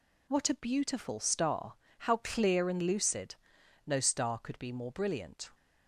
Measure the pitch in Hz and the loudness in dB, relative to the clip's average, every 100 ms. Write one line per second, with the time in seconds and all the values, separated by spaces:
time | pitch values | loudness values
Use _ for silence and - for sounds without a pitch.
0 | _ _ _ 277 - 269 240 269 277 233 | _ _ _ 0 0 -2 0 0 0 -4
1 | - 110 - - 160 123 - - _ - | -6 -4 -2 0 2 0 -6 -14 _ -6
2 | - 233 - - 202 180 180 180 175 202 | 2 2 2 2 4 4 2 2 2 2
3 | - 107 92 - _ _ - _ - 135 | 0 -2 -6 -14 _ _ -20 _ -2 2
4 | - - 117 117 - - 127 123 123 131 | 2 2 -2 -2 -8 -8 -8 -6 -8 -4
5 | 202 143 87 - - - _ _ | -2 -2 -6 -12 -16 -16 _ _